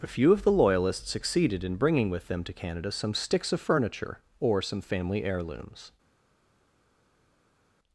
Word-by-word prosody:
A - - -6
few - - +5
of 200 0 +5
the 205 - +5
Loyalists 95 - +3
succeeded 110 - 0
in 90 0 -4
bringing 140 - +3
with 90 -1 -6
them 90 -1 -4
to 100 +1 -10
Canada 85 +1 -7
some 105 +1 -3
sticks - - -1
of - - 0
furniture - - -1 0.2
or 95 - +2
some 100 - -4
family 95 +1 -3
heirlooms. 90 -3 -7
95 Hz, 150 wpm, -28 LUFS, 90-110 Hz, 0.2 s, few